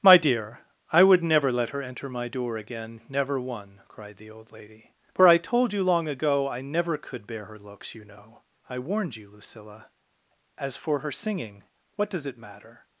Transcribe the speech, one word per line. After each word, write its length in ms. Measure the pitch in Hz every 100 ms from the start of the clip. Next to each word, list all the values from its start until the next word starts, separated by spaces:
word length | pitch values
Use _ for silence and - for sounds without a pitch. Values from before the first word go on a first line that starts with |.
"My 140 | 196 180
dear, 440 | 151 117 107 123 _ _ _
I 120 | 160
would 200 | 196 185
never 280 | 165 160 139
let 180 | 123 117
her 120 | 139
enter 280 | 131 123 135
my 180 | 123 120
door 300 | 127 123 110
again, 440 | 107 117 113 113 -
never 320 | 139 135 139
one" 420 | 127 113 101 98 -
cried 300 | - 104 101
the 140 | 107
old 200 | 110 110
lady;" 440 | 110 107 110 - _ _
for 140 | - 185
I 100 | 170
told 360 | - 240 247
you 100 | 202
long 240 | 185 170 160
ago 420 | 135 151 143 139
I 120 | 127
never 360 | 135 160 170 151
could 300 | - 123 104
bear 180 | 110
her 140 | 101 107
looks, 340 | 101 101 -
you 100 | 110
know 380 | 104 104 110 113 _ _ -
I 120 | 127
warned 360 | 131 214 180
you, 140 | 113 101
Lucilla. 640 | 104 - 113 107 107 - _ _ _ _ _ _ -
As 180 | 139
for 240 | - - 147
her 120 | 143
singing, 540 | - 214 196 110 101 _ _ _ -
what 120 | 202
does 160 | 180
it 120 | 139 117
matter? 500 | 110 101 110 120 _ _